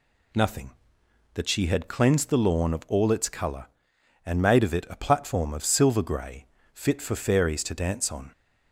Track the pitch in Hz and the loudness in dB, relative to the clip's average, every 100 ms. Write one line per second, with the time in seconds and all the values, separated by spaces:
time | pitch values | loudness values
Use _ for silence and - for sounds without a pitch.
0 | _ _ _ 110 107 - 65 _ _ _ | _ _ _ 0 0 -2 -18 _ _ _
1 | _ _ _ - - - 87 - - - | _ _ _ -8 -4 -2 0 0 -2 2
2 | 123 147 - 143 104 82 82 82 - 101 | 4 4 2 2 2 2 0 -2 -2 0
3 | 110 110 - - 80 67 - _ _ _ | 2 2 -2 -4 -6 -6 -14 _ _ _
4 | _ _ 87 87 95 123 101 85 - - | _ _ -4 2 4 4 4 -2 -6 -12
5 | - 139 - 95 76 76 - - 139 113 | 0 0 0 -4 -4 -4 -2 2 4 2
6 | 85 73 65 67 _ _ _ - - 143 | -2 -6 -6 -16 _ _ _ -4 -2 -2
7 | - 110 - 98 85 76 - - 87 107 | -6 -4 2 2 2 0 -6 -4 -4 -2
8 | - 71 69 _ _ _ _ | -6 -8 -14 _ _ _ _